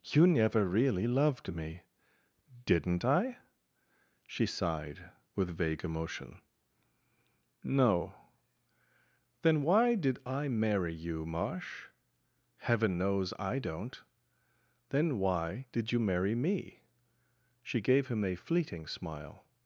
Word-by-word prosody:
"You 155 +4 +6
never 110 - +4
really 110 +2 +2
loved 135 - +1
me!" 80 +1 -7 0.8
"Didn't 90 +3 +2
I?" 195 - +2 0.9
she - - 0
sighed 80 -4 -4 0.2
with 95 -2 0
vague 80 -2 -2
emotion. 80 0 -5 1.2
"No." 125 -10 +2 1.3
"Then 160 -3 +4
why 225 +9 +5
did 135 - 0
I 135 +3 -2
marry 105 -8 +1
you, 80 -1 -5
Marsh?" 80 +1 -5 0.7
"Heaven 110 -6 +1
knows 95 0 0
I 105 +7 -1
don't!" 80 -11 -6 0.9
"Then 145 -4 +1
why 95 +6 -1
did 115 -1 -2
you 120 - +2
marry 100 -1 +1
me?" 170 +11 -2 0.8
She 120 -1 -2
gave 130 +6 +4
him 115 -5 -1
a 90 -1 -1
fleeting 90 - -2
smile. - - -8
110 Hz, 110 wpm, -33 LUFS, 85-135 Hz, 1.3 s, You